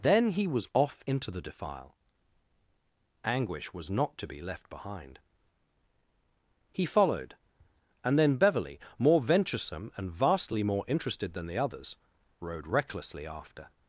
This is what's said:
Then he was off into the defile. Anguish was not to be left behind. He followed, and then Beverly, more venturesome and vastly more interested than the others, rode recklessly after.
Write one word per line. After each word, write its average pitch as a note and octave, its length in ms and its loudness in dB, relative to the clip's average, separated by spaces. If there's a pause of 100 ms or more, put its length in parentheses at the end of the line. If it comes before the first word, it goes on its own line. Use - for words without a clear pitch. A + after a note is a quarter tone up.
Then G#3+ 300 4
he F#3+ 160 0
was B2+ 260 -2
off C#3 320 2
into C3+ 240 -2
the F2+ 120 -8
defile. D2 520 -10 (1300)
Anguish A2 500 -2
was E2+ 160 -10
not B2 280 0
to - 80 -6
be D2 140 -12
left E2+ 300 -10
behind. D2 500 -12 (1500)
He F#3 140 0
followed, B2 480 2 (720)
and C#3 140 4
then D3 180 6
Beverly, B2 420 2 (200)
more D3+ 220 6
venturesome A#2 760 0
and F#2+ 140 -6
vastly B2+ 520 2
more G2+ 260 0
interested A2 460 -2
than F2 120 -6
the E2+ 120 -4
others, E2 380 -4 (440)
rode E2+ 260 -8
recklessly E2 600 -4
after. D#2 440 -14 (180)